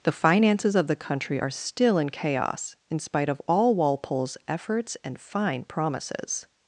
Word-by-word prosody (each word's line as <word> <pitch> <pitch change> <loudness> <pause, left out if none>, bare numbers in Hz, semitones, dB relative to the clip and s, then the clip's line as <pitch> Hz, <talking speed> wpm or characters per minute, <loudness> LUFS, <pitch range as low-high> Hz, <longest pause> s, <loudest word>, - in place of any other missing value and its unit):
The 165 - +3
finances 205 +6 +5
of 180 -5 +4
the 155 - +1
country 140 -1 -3
are 135 - -2
still 225 - +2
in 150 -3 +1
chaos, 140 -2 -3
in 160 - -2
spite 150 -2 -2
of 140 -2 -2
all 225 +8 +5
Walpole's 140 -4 0
efforts 220 +8 -3
and 130 -1 -9
fine 200 -10 -3
promises. 155 -4 -4
160 Hz, 160 wpm, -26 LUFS, 140-205 Hz, -, finances